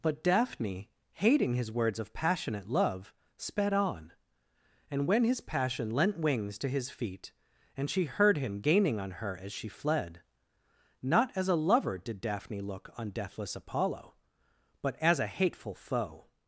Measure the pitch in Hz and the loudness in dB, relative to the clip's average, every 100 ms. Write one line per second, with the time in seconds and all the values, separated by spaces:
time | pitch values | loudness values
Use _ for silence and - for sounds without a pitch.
0 | 160 151 180 190 247 - 110 92 104 _ | -2 0 2 4 2 -2 -4 -4 -10 _
1 | _ - 208 285 156 123 110 113 113 101 | _ 2 4 6 4 0 -2 2 2 0
2 | 107 - 160 180 - 104 95 143 175 92 | -6 -2 0 0 -2 -4 -2 0 0 -2
3 | 95 _ _ _ - - 101 98 123 87 | -10 _ _ _ -6 -2 0 2 0 -4
4 | 78 _ _ _ _ _ _ _ _ 143 | -12 _ _ _ _ _ _ _ _ -2
5 | 143 220 226 - - 151 131 - 110 117 | 2 4 4 0 -2 -2 -2 -2 -2 2
6 | 190 202 156 127 101 104 135 135 123 - | 2 2 0 2 -2 -4 -2 -2 -4 -6
7 | 110 92 - _ _ _ _ - 147 190 | -6 -6 -16 _ _ _ _ -6 -2 0
8 | 151 - 208 165 127 101 143 185 185 110 | -2 4 4 4 -2 -2 2 4 4 0
9 | 98 92 107 92 98 - 107 - 147 156 | -4 -4 -6 -4 -8 -8 -10 -4 -2 0
10 | 85 85 _ _ _ _ _ _ _ _ | -2 -12 _ _ _ _ _ _ _ _
11 | 127 170 254 190 185 170 156 139 170 95 | 2 2 2 0 2 2 4 4 2 -4
12 | 117 104 107 101 - 101 101 95 - - | -6 -4 -2 -4 -4 -6 -6 -8 -10 -8
13 | 110 95 95 - 101 95 - 135 185 131 | -6 -4 -6 -6 -8 -8 -6 -2 -2 -4
14 | - _ _ _ _ _ _ _ 139 - | -12 _ _ _ _ _ _ _ -4 0
15 | 160 160 104 - 185 - 113 90 - 123 | 2 2 0 0 0 0 -10 -10 -2 -2
16 | 95 73 _ _ | -2 -8 _ _